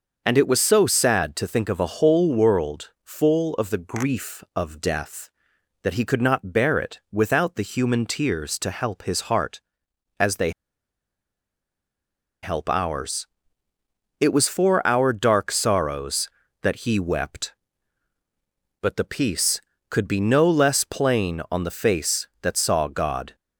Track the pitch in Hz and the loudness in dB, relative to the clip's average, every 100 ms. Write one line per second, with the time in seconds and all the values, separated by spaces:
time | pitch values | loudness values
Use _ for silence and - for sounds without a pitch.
0 | _ _ - 123 135 127 - 214 165 - | _ _ 2 2 4 2 4 4 4 4
1 | 127 104 76 - 101 120 107 90 87 - | 4 2 0 -4 -4 -2 -2 -2 -2 2
2 | 156 165 175 117 110 95 73 73 - _ | 4 4 2 4 4 4 0 -8 -16 _
3 | - - 151 160 165 - 104 101 87 117 | -20 0 2 2 0 -4 -4 -4 -6 -4
4 | 135 120 - - - - 85 78 85 76 | -2 -2 -6 -16 -8 -6 -6 -4 -4 -4
5 | 71 - - _ _ _ _ _ 95 92 | -8 -16 -18 _ _ _ _ _ -4 -2
6 | 110 123 127 131 92 107 135 113 - - | -2 0 2 0 0 0 2 0 -4 -12
7 | _ 101 110 139 175 - 101 - 123 120 | _ -2 2 2 0 -4 -6 -2 0 0
8 | 117 - 147 82 78 - 98 - 120 98 | -2 -4 -2 -4 -6 -6 -6 -4 -6 -6
9 | - 87 - 113 73 - _ _ _ _ | -4 -6 0 -2 -2 -10 _ _ _ _
10 | _ _ 101 95 87 - _ _ _ _ | _ _ -2 0 -4 -4 _ _ _ _
11 | _ _ _ _ _ _ _ _ _ _ | _ _ _ _ _ _ _ _ _ _
12 | _ _ _ _ - 80 78 80 87 71 | _ _ _ _ -6 -4 -2 -2 -2 -4
13 | 67 - - _ _ _ _ _ _ _ | -6 -8 -10 _ _ _ _ _ _ _
14 | _ _ 151 143 - - 190 185 98 123 | _ _ 2 2 0 2 2 4 2 2
15 | 131 110 120 104 - - 117 95 76 71 | 2 2 4 4 2 -2 2 2 0 -4
16 | 69 - - _ _ _ 101 - 123 107 | -6 -6 -6 _ _ _ -4 -2 -2 0
17 | 85 78 71 - - _ _ _ _ _ | 0 -2 -4 -8 -12 _ _ _ _ _
18 | _ _ _ _ _ _ _ _ 101 - | _ _ _ _ _ _ _ _ -4 -2
19 | 95 - 131 80 - - _ _ _ - | -6 -2 -2 0 -2 -2 _ _ _ -4
20 | 101 98 104 135 170 156 139 139 - - | -2 0 2 4 4 4 2 2 -4 -2
21 | 135 120 92 82 73 90 85 - 117 87 | 0 2 0 -4 -4 -4 -4 0 0 0
22 | - - - _ 90 - - 85 73 71 | -2 -4 -6 _ -4 -2 0 0 0 -2
23 | 78 65 65 _ _ | -4 -4 -10 _ _